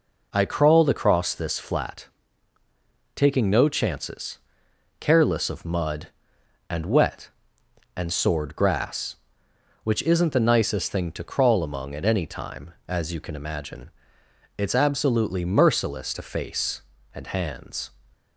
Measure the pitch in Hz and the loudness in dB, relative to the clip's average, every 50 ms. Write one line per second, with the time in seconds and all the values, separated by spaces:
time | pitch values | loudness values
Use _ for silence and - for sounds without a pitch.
0 | _ _ _ _ _ _ - 104 101 - - - 151 151 160 165 160 147 120 - | _ _ _ _ _ _ 0 0 0 2 2 4 6 8 8 8 6 4 0 2
1 | - 107 92 87 90 - - - 82 78 - - - - 92 76 64 - - - | 4 4 4 4 2 -2 -4 -4 -4 -4 -4 -8 -6 -4 -4 -4 -4 -4 -10 -14
2 | - _ _ _ _ _ _ _ _ _ _ _ _ _ _ _ _ _ _ _ | -20 _ _ _ _ _ _ _ _ _ _ _ _ _ _ _ _ _ _ _
3 | _ _ _ - 143 143 135 131 113 95 98 113 143 156 - - 120 95 76 71 | _ _ _ 2 2 2 4 2 2 4 4 4 4 4 2 0 -2 -2 -2 -4
4 | - - - - - - - _ _ _ _ _ _ _ _ _ _ _ _ _ | -8 -10 -10 -12 -12 -14 -14 _ _ _ _ _ _ _ _ _ _ _ _ _
5 | - - 156 165 151 104 82 76 - - - - - 85 85 85 80 78 76 78 | 2 4 4 4 4 4 2 -2 -2 -6 -6 -6 -4 -4 -2 -2 -2 -2 -4 -6
6 | 85 - _ _ _ _ _ _ _ _ _ _ _ _ 85 85 78 87 117 151 | -8 -14 _ _ _ _ _ _ _ _ _ _ _ _ -6 -4 -2 2 4 4
7 | 117 - - - - - _ _ _ _ _ _ _ _ _ _ _ _ _ 90 | 4 2 -2 -10 -20 -20 _ _ _ _ _ _ _ _ _ _ _ _ _ -6
8 | 87 82 - - - 104 85 80 76 69 - - 98 98 87 127 107 - - - | -4 -4 -4 0 0 2 0 0 -2 -6 -2 0 2 2 2 0 -4 -8 -8 -10
9 | - - - _ _ _ _ _ _ _ _ _ _ _ _ _ _ 110 107 - | -10 -10 -14 _ _ _ _ _ _ _ _ _ _ _ _ _ _ -2 -2 0
10 | - 165 170 160 175 160 - 127 113 117 120 117 107 - - 98 - - - 98 | 2 2 2 2 2 2 2 2 4 4 4 4 4 2 -2 -4 -4 -2 -2 -2
11 | 90 85 - - 85 - - - 131 123 113 95 82 76 71 69 67 71 71 76 | -2 -2 -6 -8 -12 -6 0 2 4 4 4 2 0 -2 -4 -6 -6 -6 -6 -2
12 | 78 107 113 101 82 - - - - - - - 76 85 - _ _ - 90 87 | 0 0 2 0 -2 -4 -6 -8 -8 -8 -10 -12 -14 -16 -18 _ _ -4 -4 -4
13 | 82 80 85 80 - - 78 73 73 76 78 73 69 - - 64 - - _ _ | -2 -4 -6 -6 -6 -8 -8 -8 -6 -6 -6 -8 -8 -10 -12 -14 -14 -18 _ _
14 | _ _ _ _ _ _ _ _ _ _ _ - 101 98 - 123 143 147 143 - | _ _ _ _ _ _ _ _ _ _ _ -4 -4 0 2 2 2 2 0 0
15 | - 139 117 117 110 - 92 92 87 87 95 123 165 165 - - - 78 71 67 | 0 2 2 2 0 0 0 -2 -2 2 4 6 6 4 4 2 -4 -4 -6 -6
16 | 65 - - - - - - 82 69 - - - - - - - _ _ _ _ | -8 -8 -10 -10 -10 -6 -6 -6 -6 -4 -6 -6 -6 -6 -8 -10 _ _ _ _
17 | - _ - - - - - 95 87 80 65 - - - - - - - _ _ | -20 _ -14 -12 -10 -6 -4 -4 -4 -4 -6 -10 -14 -12 -12 -12 -12 -12 _ _
18 | _ _ _ _ _ _ _ | _ _ _ _ _ _ _